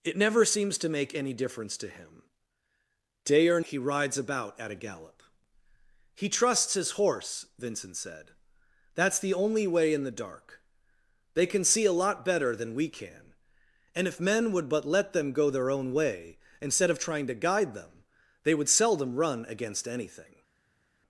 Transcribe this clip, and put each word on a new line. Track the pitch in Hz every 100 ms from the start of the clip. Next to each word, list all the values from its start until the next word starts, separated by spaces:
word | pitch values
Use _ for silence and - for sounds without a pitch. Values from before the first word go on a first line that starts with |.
It | 170 185
never | 208 226
seems | 214 214 202 -
to | 165
make | 151 143
any | 156 135
difference | 123 127 - 104 -
to | 101
him; | - 80 78 _ _ _ _ _ _ _ _ _ _
day | - 147 170
or | 170
he | 165 143
rides | 131 143 143 135
about | 117 135 104 -
at | 110
a | 98
gallop." | 113 87 80 _ _ _ _ _ _ _ - _ _
"He | - 202
trusts | - 240 226 -
his | 196 165 -
horse," | 202 110 - - - -
Vincent | 120 110 95
said. | 87 - 80 - _ _ _ _ _ _
"That's | - 185 -
the | 190
only | 185 208 220 202
way | 170 160
in | 151
the | 135
dark. | 110 101 80 - - _ _ _ _ _ _ _
They | 160
can | 180 196
see | 180 226
a | 208
lot | 175 190 190
better | 156 175 131
than | 110 113
we | 113 160
can, | - 95 78 - _ _ _ _ _ _
and | 170 185
if | 165
men | 180 220 233
would | 185 143
but | 151 143
let | 185 196
them | 175 143
go | 131 147
their | 131 131
own | 139 131
way | 135 151 92 85 - - -
instead | 147 - 180
of | 160
trying | - 151 131
to |
guide | 113 165 202 175
them | 101 82 - _ _ _ _
they | 151
would | 156 147
seldom | - 226 180 131
run | 123 160 120
against | 113 113 113 98 120
anything. | 123 98 - 80 _ _ _ _ _ _ _